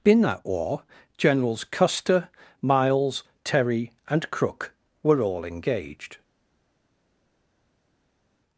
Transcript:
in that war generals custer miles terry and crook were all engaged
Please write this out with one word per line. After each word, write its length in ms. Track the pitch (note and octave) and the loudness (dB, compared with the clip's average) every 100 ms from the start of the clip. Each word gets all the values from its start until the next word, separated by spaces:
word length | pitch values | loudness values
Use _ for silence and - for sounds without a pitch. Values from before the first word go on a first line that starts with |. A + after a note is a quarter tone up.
in 180 | G#3 A3+ | 6 6
that 220 | F3 F#2 | 4 -2
war 400 | - F2+ E2 C#3+ _ - _ _ | -6 -4 -4 -6 _ -20 _ _
generals 460 | D#3+ C#3 B2 A2+ | 2 2 0 -4
custer 680 | - - F#3 - - F#3 E3+ _ - _ | -10 0 0 2 0 0 -2 _ -20 _
miles 640 | C3 C3+ C3 C3+ C#3 C3 - _ | 0 2 2 0 -2 -6 -14 _
terry 480 | - D3 B2 A#2 A#2+ _ - | -2 0 0 -2 -6 _ -4
and 220 | D#3 - | -4 -4
crook 420 | - G#2+ - - _ _ _ | -4 -4 -4 -16 _ _ _
were 180 | D3+ D3 | 0 2
all 240 | G#2 F2+ | 0 -4
engaged 720 | F2 E2+ C#3 A2+ D2 - - - _ _ _ _ _ _ _ _ _ _ _ _ _ _ _ _ _ _ _ _ _ _ _ | -8 -8 -6 -6 -8 -18 -20 -20 _ _ _ _ _ _ _ _ _ _ _ _ _ _ _ _ _ _ _ _ _ _ _